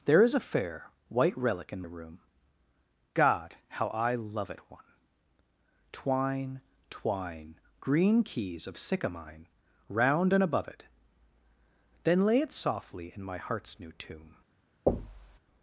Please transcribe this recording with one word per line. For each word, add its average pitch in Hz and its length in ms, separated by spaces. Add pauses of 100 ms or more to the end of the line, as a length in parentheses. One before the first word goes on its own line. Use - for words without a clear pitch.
THERE 160 180
is 240 100
a 277 60
fair, 85 500 (200)
white 139 280
relic 104 340
in 98 100
room: 82 380 (920)
God, 101 420 (140)
how - 200
I 113 260
love 107 360
it - 160
one - 160 (1080)
Twine, 135 680 (260)
twine 85 720 (220)
Green 190 420
keys 90 420
of 92 120
sycamine 82 680 (440)
Round 143 420
and 196 100
above 139 260
it. - 180 (1160)
Then 180 200
lay 220 160
it 302 120
softly 95 600
in 101 80
my 95 140
heart's - 420
new 82 140
tomb. 80 440 (1300)